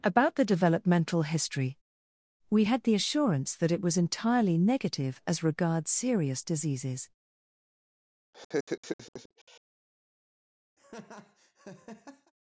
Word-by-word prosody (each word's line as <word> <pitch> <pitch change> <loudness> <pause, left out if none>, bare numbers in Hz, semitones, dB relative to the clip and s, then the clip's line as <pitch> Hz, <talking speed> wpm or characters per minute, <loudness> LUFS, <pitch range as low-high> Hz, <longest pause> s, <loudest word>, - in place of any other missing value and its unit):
About 240 - +4
the 270 - +2
developmental 175 -3 +2
history 150 -4 -2 0.7
we 215 0 +4
had 235 +3 +1
the 225 -2 +3
assurance 200 - +1
that 165 -1 -1
it 170 - 0
was 175 0 0
entirely 200 +2 +2
negative 175 - 0
as 170 0 -2
regards 165 0 0
serious 165 - 0
diseases. 140 -6 -4
170 Hz, 80 wpm, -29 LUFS, 155-215 Hz, 0.7 s, About